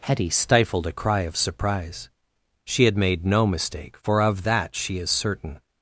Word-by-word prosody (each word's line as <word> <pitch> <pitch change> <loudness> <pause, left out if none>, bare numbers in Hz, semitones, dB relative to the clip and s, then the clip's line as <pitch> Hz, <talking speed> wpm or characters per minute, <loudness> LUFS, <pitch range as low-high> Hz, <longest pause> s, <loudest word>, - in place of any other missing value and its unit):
Hetty 125 -11 -1
stifled 100 - +3
a - - -4
cry 105 +1 -1
of 85 -3 -7
surprise. 95 -4 -3 0.6
She 125 - +4
had 110 -3 +3
made 90 -3 0
no 105 +3 +3
mistake 95 -6 -4
for 105 0 +1
of 105 -3 0
that 110 -6 -1
she 95 -2 -4
is 85 - -6
certain. - - -2
100 Hz, 175 wpm, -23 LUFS, 90-110 Hz, 0.6 s, She